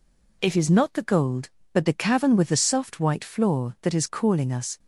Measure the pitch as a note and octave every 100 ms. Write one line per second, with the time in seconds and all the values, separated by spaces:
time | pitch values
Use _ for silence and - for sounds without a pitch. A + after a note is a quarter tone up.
0 | _ _ _ _ F#3+ F3 D#3 F#3 D4+ -
1 | - F#3 C3 B2+ C3+ _ _ F#3 D#3+ D3+
2 | G3 B3+ C#4 G#3+ E3 D3+ - C4 B3+ -
3 | D#3 D3+ - - A3 C#3 B2 - F3+ E3+
4 | - - A3 F3 C3 B2+ B2+ -